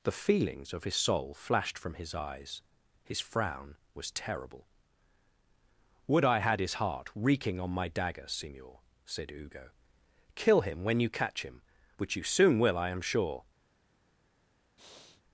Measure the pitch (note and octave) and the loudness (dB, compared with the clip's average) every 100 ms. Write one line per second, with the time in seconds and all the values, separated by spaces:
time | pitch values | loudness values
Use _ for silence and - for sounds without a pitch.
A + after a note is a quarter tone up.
0 | - - - G#3 F#2+ C2+ C#2 E2+ F#2+ - | -2 0 2 4 2 -4 -10 -8 -4 0
1 | - F2 C2+ D2 - A2+ - - F2+ E2 | 2 0 -2 -12 0 0 0 -8 -10 -8
2 | E2 E2+ D2 C2+ C#2 - _ _ _ _ | -8 -6 -6 -10 -12 -16 _ _ _ _
3 | - - - A2+ G2+ C2+ C#2+ D2 _ D2 | -8 -6 -2 -2 0 -4 -12 -18 _ -12
4 | - - - D2+ B1+ B1 - _ _ _ | -8 -6 -4 -6 -6 -16 -20 _ _ _
5 | _ _ _ _ _ _ _ _ _ _ | _ _ _ _ _ _ _ _ _ _
6 | - D#3+ C3+ A2+ A2 G#2 F#2 - G#2 C2 | 2 4 6 4 2 2 0 0 -2 -2
7 | - G#2+ A#2+ C#3 A2+ F#2 F2+ F#2 F2 G2 | -8 -2 2 2 0 -2 -2 -2 -2 -2
8 | F2 E2 C#2 - D#2 C2+ B1+ B1 _ _ | -4 -4 -10 -10 -10 -12 -16 -20 _ _
9 | - - D2 D2 D2 C2+ B1+ _ _ _ | -12 -10 -8 -10 -12 -14 -18 _ _ _
10 | _ _ _ - - G3 G2+ D#2+ G2 A#2 | _ _ _ 0 6 6 4 -2 2 4
11 | A#2 - A#2+ - C#2 B1 _ _ _ - | 2 0 -2 -2 -10 -14 _ _ _ -6
12 | G2 G2 - - F#3+ A2+ A#2 F2 F2+ F2+ | -4 -4 -2 6 6 8 4 4 0 -2
13 | - A#2+ F2 C2 - _ _ _ _ _ | 0 0 0 -4 -12 _ _ _ _ _
14 | _ _ _ _ _ _ _ _ - - | _ _ _ _ _ _ _ _ -20 -20
15 | - - _ | -20 -20 _